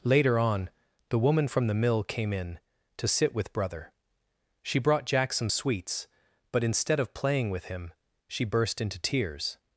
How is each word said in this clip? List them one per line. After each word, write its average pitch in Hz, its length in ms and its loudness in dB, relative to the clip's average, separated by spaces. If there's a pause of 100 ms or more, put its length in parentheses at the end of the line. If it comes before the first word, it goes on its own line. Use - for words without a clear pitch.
Later 127 360 4
on 107 300 2 (400)
the 120 100 2
woman 147 280 4
from 123 200 2
the 107 60 2
mill 113 300 2
came 104 300 -4
in 87 260 -6 (380)
to 120 100 -2
sit - 280 0
with 104 180 -4
brother. 87 400 -4 (720)
She - 160 -4
brought 147 260 2
Jack 131 300 0
some 110 160 -2
sweets, - 600 -4 (440)
but 117 120 2
instead 127 360 0
of 123 140 -4
playing 135 360 0
with 92 160 -4
him 90 260 -10 (360)
she - 160 -4
burst 113 360 0
into 101 200 -4
tears. 87 580 -4 (180)